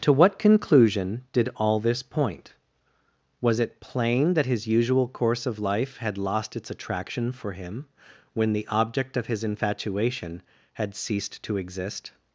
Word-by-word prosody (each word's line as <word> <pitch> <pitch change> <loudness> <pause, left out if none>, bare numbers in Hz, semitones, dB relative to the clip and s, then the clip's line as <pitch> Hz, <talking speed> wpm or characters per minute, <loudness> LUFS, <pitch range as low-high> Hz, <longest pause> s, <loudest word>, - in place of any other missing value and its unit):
To 145 - +6
what 180 +8 +6
conclusion 125 - +5
did 125 0 +2
all 110 0 +2
this 120 +3 0
point? 130 - -3 0.9
Was 120 -1 +2
it 120 - -2
plain 125 +8 +1
that 150 -4 +3
his 120 -4 -1
usual 120 +3 +3
course 120 -2 -1
of 115 -5 -3
life 105 +6 -1
had 105 -4 -4
lost 100 +2 -2
its - - -8
attraction 120 +1 -4
for 115 -5 -8
him, 95 - -9 0.5
when 110 -1 +1
the 105 0 -2
object 115 +5 -1
of 120 - -1
his 115 -2 -3
infatuation 105 -2 -2 0.3
had 100 -2 -5
ceased 100 0 -4
to 105 - -3
exist? 95 +1 -6
115 Hz, 155 wpm, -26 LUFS, 105-125 Hz, 0.9 s, To